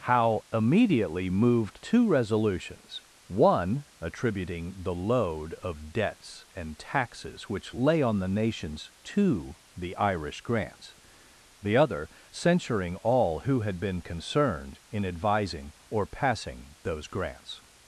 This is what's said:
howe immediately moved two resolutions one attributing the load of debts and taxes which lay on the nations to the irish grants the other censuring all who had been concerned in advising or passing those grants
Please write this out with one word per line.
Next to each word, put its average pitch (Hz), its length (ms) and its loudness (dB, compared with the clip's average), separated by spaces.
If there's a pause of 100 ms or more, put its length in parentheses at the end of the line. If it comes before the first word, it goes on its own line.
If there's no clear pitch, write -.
howe 117 460 4
immediately 113 760 4
moved 113 520 2
two 233 260 4
resolutions 110 960 0 (240)
one 127 580 4 (160)
attributing 90 800 -4
the 90 160 -4
load 87 680 0
of 78 320 -8
debts - 640 -6
and 80 240 -10
taxes - 640 -6
which - 320 -6
lay 147 280 2
on 113 180 2
the 92 100 0
nations 98 640 -2 (100)
to 117 540 0 (200)
the 90 200 -6
irish 87 440 -2
grants - 540 -4 (680)
the 101 140 0
other 117 340 2 (220)
censuring 110 680 0
all 107 440 2
who 131 200 0
had 101 200 -4
been 92 200 -2
concerned 82 800 -2 (100)
in 104 160 -4
advising 90 680 -2 (160)
or 101 180 0
passing 80 760 -4
those 78 260 -6
grants - 520 -8 (260)